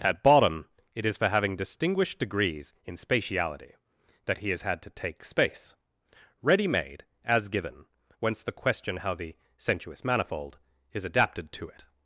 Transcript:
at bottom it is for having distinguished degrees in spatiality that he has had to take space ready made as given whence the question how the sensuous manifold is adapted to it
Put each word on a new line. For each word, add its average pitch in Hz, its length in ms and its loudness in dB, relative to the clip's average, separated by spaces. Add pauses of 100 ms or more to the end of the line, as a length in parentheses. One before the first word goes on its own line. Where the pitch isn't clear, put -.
at 92 220 0
bottom 110 440 8 (280)
it 107 100 -6
is 110 120 0
for 101 120 2
having 101 260 2
distinguished 175 600 -2
degrees 95 560 -2 (120)
in 87 100 -8
spatiality 85 760 -4 (520)
that - 140 -2
he 101 100 -4
has 90 140 -2
had 90 180 -2
to - 80 -14
take - 340 -8
space - 520 -2 (680)
ready 190 260 2
made 73 360 -2 (200)
as 113 260 2
given 78 360 -4 (340)
whence 110 220 -2
the - 100 -4
question - 460 -4
how 95 160 -4
the 82 220 -8 (220)
sensuous 87 460 -4
manifold 87 540 -2 (340)
is 95 140 -6
adapted 90 460 0
to - 180 -10
it - 160 -20 (200)